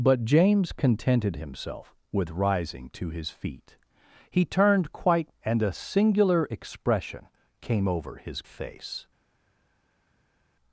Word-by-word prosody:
But 125 -2 +4
James 180 - +5
contented 120 - +1
himself 70 -5 -10 0.2
with 90 -5 -1
rising 85 -8 -2
to 90 - -6
his 80 -1 -6
feet; 65 - -11 0.5
he 180 0 +3
turned 195 -4 +4
quite 170 -3 +1
and 115 0 +1
a 100 -4 0
singular 200 - +3
expression 115 - -3 0.3
came 105 -5 0
over 85 -6 -4
his - - -8
face. - - -10
115 Hz, 110 wpm, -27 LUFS, -, 0.5 s, James